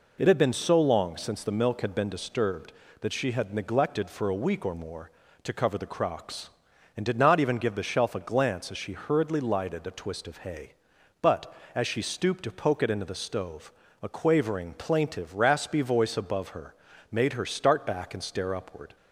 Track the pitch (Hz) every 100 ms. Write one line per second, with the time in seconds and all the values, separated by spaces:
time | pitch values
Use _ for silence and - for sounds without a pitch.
0 | _ - 147 170 139 117 - 170 147 113
1 | 90 80 - 104 - 104 123 120 110 98
2 | 101 95 - - 104 85 - - - -
3 | - - 135 120 98 107 95 120 151 -
4 | 98 - 104 95 147 196 101 85 80 82
5 | 82 _ _ _ - - 117 98 95 -
6 | 95 80 - - - _ _ _ _ -
7 | 107 117 139 170 131 120 117 101 - 135
8 | 117 98 90 117 135 90 - 95 - 90
9 | - 151 156 156 123 98 95 82 85 -
10 | 101 90 - - 92 80 69 _ _ _
11 | _ _ 170 110 - - - 123 120 127
12 | - - 185 185 - - 151 147 117 104
13 | 90 92 - 110 90 78 - _ _ _
14 | - - 160 160 113 98 85 82 - 160
15 | 151 - 85 95 120 147 - 156 131 120
16 | 110 - 95 98 92 85 73 _ _ -
17 | _ 110 135 123 95 - 139 147 - 92
18 | 87 98 - - 92 92 - 76 73 _
19 | _